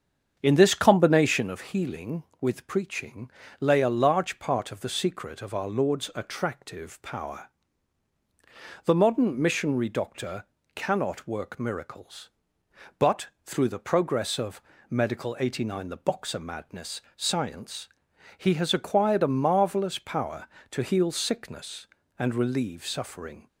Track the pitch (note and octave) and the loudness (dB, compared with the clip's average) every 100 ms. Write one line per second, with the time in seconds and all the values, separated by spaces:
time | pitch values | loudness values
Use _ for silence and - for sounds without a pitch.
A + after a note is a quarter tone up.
0 | _ _ _ _ C#3 C#3+ G3 - - F#3+ | _ _ _ _ 4 8 6 8 6 8
1 | E3 D#3 D3 - G2+ F#2 - G3 D3+ D#2+ | 8 6 6 2 -2 -8 -6 -4 -4 -6
2 | F#2+ E3 - _ B2+ A#2+ - F#3+ G3 - | -8 -10 -10 _ -2 -2 -6 -6 -4 -10
3 | - F#2+ B2 - - - C#3 C#3+ B2+ A#2 | -10 -14 -16 -16 -20 -4 4 4 4 4
4 | C#3 E3+ F3 - - A#2+ - G#2+ - - | 4 4 0 -6 -2 -2 -2 -8 -6 -2
5 | F3+ - D#2 D#2+ G#2+ G2+ G2 A2 C#3 C#3+ | -2 -4 -12 -12 -6 -4 -2 0 0 0
6 | - - - - F3 - - F2+ D#2+ - | -4 -8 -10 -4 -4 -4 -14 -14 -14 -16
7 | - G#2+ D2 C#2+ - _ _ _ _ _ | -12 -8 -8 -10 -16 _ _ _ _ _
8 | _ _ _ _ _ - - - - E3+ | _ _ _ _ _ -20 -20 -4 2 6
9 | G#3+ A#3 A#3 B2 D#3+ - D#3+ C3 A2+ A2+ | 6 4 2 2 0 2 0 0 0 -2
10 | G2 - F2+ G2 - _ _ - - G3 | -4 -6 -10 -10 -12 _ _ -10 -2 0
11 | A2 F2 - G#2+ F2+ - A#2+ F#2 D2+ - | -2 -6 -6 -6 -6 -6 -6 -6 -8 -18
12 | - - - _ _ _ _ _ - _ | -20 -20 -20 _ _ _ _ _ -20 _
13 | C#3+ G#3+ - _ - - B2+ G2+ - E3+ | 2 2 -6 _ -8 0 0 -2 0 2
14 | F3 B2+ G#2 - G#2+ - _ _ _ A#2+ | 2 -2 -2 -4 -6 -8 _ _ _ 0
15 | A#2 A#2 A#2+ A#2+ B2+ - A2 G2 F#2 E2+ | 0 0 -6 -2 -2 -2 -4 -4 -8 -4
16 | - - - G2+ E2 D#2+ - F#2+ D#2 - | -4 -4 -8 -8 -8 -10 -12 -14 -12 -14
17 | _ _ - F3 A#2+ D2+ - - - _ | _ _ -2 -2 -2 -8 -14 -14 -16 _
18 | _ _ - - F#3 D#3+ E3+ F3+ - G3+ | _ _ -20 -2 0 0 0 -2 2 2
19 | G#3+ G#3 D#3+ C3 D3 F#3+ G3 G3 F#3+ - | 4 2 2 2 2 4 4 0 -4 -6
20 | - D#3+ E2+ D#2+ - - - - B2 F#3+ | -6 -4 -4 -8 -14 -20 -8 -6 0 2
21 | E3+ - - A#3+ - D2+ - - - _ | 2 -2 -4 -4 -6 -16 -14 -16 -20 _
22 | _ - B2 A#2 A#2+ C3 A2 E2+ - - | _ -4 -2 0 0 0 -4 -8 -8 -8
23 | - - E2 D2 _ _ | -8 -12 -14 -14 _ _